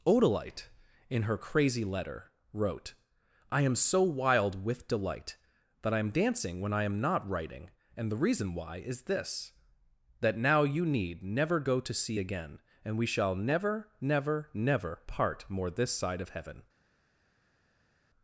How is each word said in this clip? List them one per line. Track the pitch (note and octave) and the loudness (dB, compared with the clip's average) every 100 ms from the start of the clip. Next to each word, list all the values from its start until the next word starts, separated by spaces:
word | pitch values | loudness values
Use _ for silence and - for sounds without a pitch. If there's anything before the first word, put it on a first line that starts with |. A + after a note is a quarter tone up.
Odalite, | - A#3 F#3+ F#2+ - - - - - _ - | 6 6 6 4 -2 -12 -16 -20 -20 _ -4
in | A#2 | -2
her | A2 G#2 | 0 -2
crazy | - D#3 C#3+ A#2+ | 0 2 2 2
letter, | G2+ F#2+ E2 A#1 - _ _ | -2 -4 -6 -10 -14 _ _
wrote: | G#2 G2+ D2 - - _ _ _ _ _ | -2 -2 -2 -12 -18 _ _ _ _ _
"I | C#3 | 2
am | C#3 | 4
so | B2 - F#3 | 4 4 4
wild | F#3+ C3+ C3 B2 G2+ F#2+ | 4 2 4 4 4 0
with | G2 B2+ - | -4 -4 -2
delight | A2+ F#2+ B1+ - - _ _ _ _ | -2 0 -4 -10 -16 _ _ _ _
that | A2+ | -2
I | A2 | 0
am | G#2+ | 0
dancing | B2+ A3+ A#3 F#2 F2+ | 2 2 2 -2 -4
when | G2+ | -2
I | G#2 | 0
am | G#2 G2+ | 0 0
not | C#3 F3+ G2 | 0 -2 -2
writing, | F2+ D#2+ B1+ E2+ _ _ | -4 -4 -10 -16 _ _
and | - A2+ | -6 -4
the | G#2+ | 0
reason | F#3+ G3+ G2 | 2 2 0
why | E2+ D#2+ F2 | -4 -8 -10
is | - B2 | -8 -8
this | - F#3+ - - - _ _ _ _ _ _ _ | -4 -4 -4 -8 -10 _ _ _ _ _ _ _
that | A2+ A2 | 0 2
now | C3 D3+ | 2 4
you | D3 D3 E3+ | 4 2 0
need | C3 F2 E2+ | 0 0 -4
never | F#2 A2+ D#3 E3+ | -4 -2 0 0
go | C3+ B2+ | 2 0
to | - | 0
sea | A#2 - G#2+ | -2 -2 -2
again, | F#2+ F#2+ D2+ D2+ _ _ | -2 -6 -8 -14 _ _
and | G#2+ A2 | -4 -2
we | |
shall | A#2 - G2 | 0 2 2
never, | F#2 A2 D#3+ G#3 G#3+ - _ | 2 0 0 0 -4 -8 _
never, | C3+ D3 C#3 D3+ D3+ | 0 0 0 -4 -4
never | G2+ A#2+ C3 E2 - - | -2 0 0 -2 -8 -8
part | - G#2+ - - | 0 0 0 -6
more | G2 F2+ | -4 -2
this | F2 A#2+ | -2 -2
side | - F#2 F2+ | -2 -2 -4
of | F2+ | -6
heaven! | E2+ D#2 - - _ _ _ _ _ _ _ _ _ _ _ _ _ _ _ | -10 -12 -16 -20 _ _ _ _ _ _ _ _ _ _ _ _ _ _ _